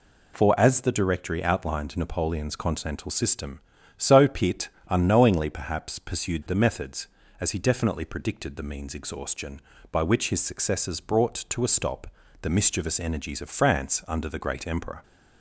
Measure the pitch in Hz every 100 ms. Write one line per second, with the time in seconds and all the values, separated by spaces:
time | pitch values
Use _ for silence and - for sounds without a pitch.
0 | _ _ _ - 104 - 120 127 127 110
1 | 92 90 - 85 87 87 78 76 73 87
2 | 78 - 80 82 76 - 87 80 80 73
3 | - - 113 - 71 67 _ _ - _
4 | - 135 139 - 120 - - _ - 90
5 | 90 110 123 87 78 76 69 80 - -
6 | - 92 - 80 - 95 113 - 67 -
7 | - _ _ - 90 95 127 123 110 78
8 | 80 85 - - - 71 73 71 71 71
9 | - 76 69 - 71 69 _ - - 80
10 | 82 113 - 87 - - - 95 - 80
11 | - 110 117 - - - 120 - 69 64
12 | - _ _ - 80 90 - - 80 -
13 | 85 78 80 71 78 - 139 76 67 -
14 | - 80 76 76 73 67 - 82 - -
15 | _ _ _ _